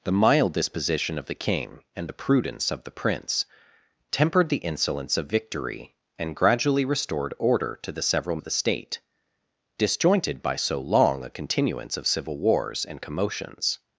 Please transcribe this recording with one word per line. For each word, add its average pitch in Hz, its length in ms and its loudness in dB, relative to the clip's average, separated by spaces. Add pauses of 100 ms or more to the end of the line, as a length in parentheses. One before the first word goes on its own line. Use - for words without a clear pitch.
The 90 80 0
mild 107 420 6
disposition 78 640 -2
of 71 80 -8
the - 80 -4
king, 64 460 -4 (140)
and 87 140 -6
the - 60 -10
prudence 101 580 0
of 71 140 -6
the - 60 -10
prince, - 540 -2 (680)
tempered 165 360 2
the 139 140 -2
insolence 71 540 -2
of 78 100 -4
victory 65 720 -4 (200)
and 80 200 -6
gradually 135 480 4
restored 78 520 -2
order 110 460 0
to - 80 -6
the 76 120 -6
several 82 340 0
of 78 100 -6
the - 100 -4
state, - 440 -2 (760)
disjointed 117 680 2
by 67 140 0
so 69 240 -2
long 71 460 2
a 62 40 -12
continuance 73 680 -2
of 71 100 -4
civil 73 300 -2
wars 76 480 0
and 73 160 -10
commotions. - 800 -4 (180)